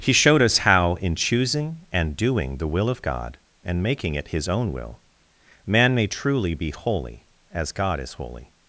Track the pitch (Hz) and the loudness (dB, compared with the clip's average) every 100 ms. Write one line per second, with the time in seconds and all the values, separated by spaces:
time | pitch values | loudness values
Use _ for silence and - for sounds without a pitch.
0 | - 127 147 151 117 - 107 92 87 90 | 2 4 6 6 6 4 4 6 4 0
1 | 90 80 - 120 127 147 151 165 - 92 | -2 -2 0 0 0 -2 -4 -10 -6 -2
2 | 80 73 113 120 67 67 78 85 113 127 | -2 0 0 0 -2 -4 -2 0 -2 -2
3 | - 62 58 - _ _ - 87 101 139 | -6 -6 -8 -14 _ _ -4 -2 -2 -2
4 | 85 71 - 80 78 98 113 65 57 55 | -4 -6 -4 -4 -2 -2 -2 -6 -10 -16
5 | _ _ _ _ _ _ - 110 123 123 | _ _ _ _ _ _ 0 4 4 4
6 | 104 - 139 139 92 78 80 - 120 95 | 0 -2 -2 0 0 -2 -4 -4 -4 -4
7 | 60 57 _ _ _ - 78 - 98 78 | -4 -14 _ _ _ -6 -6 -4 -4 -4
8 | 64 - 62 60 60 _ | -6 -12 -12 -12 -18 _